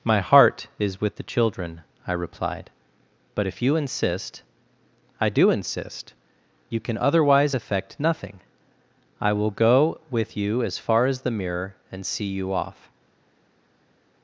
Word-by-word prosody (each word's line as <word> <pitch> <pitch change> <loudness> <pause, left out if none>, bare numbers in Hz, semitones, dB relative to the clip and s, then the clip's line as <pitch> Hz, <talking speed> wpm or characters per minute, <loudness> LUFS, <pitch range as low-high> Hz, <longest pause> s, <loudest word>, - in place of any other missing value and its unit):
"My 110 -2 +3
heart 95 - +6
is 100 -2 -2
with 105 -1 -2
the - - -10
children," 90 -8 -1 0.2
I 90 - 0
replied. 85 -1 -5 0.6
"But 105 - -1
if 95 - -6
you 135 +5 +3
insist" 145 -5 -3 0.8
"I - - +3
do - - +5
insist. - - -4 0.6
You 115 -1 -2
can 115 -1 -4
otherwise 145 -1 +4
effect 105 -7 -4
nothing. 105 - -2 0.8
I 105 - +2
will 105 +1 0
go 125 +9 +4
with 115 -4 -2
you 105 +4 0
as 105 -6 -2
far 115 +2 +2
as 130 -1 -2
the 125 - -2
mirror, 95 -2 -4
and 95 0 -10
see 105 - -3
you 95 -1 -4
off." - - -6
105 Hz, 145 wpm, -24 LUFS, 95-125 Hz, 0.8 s, heart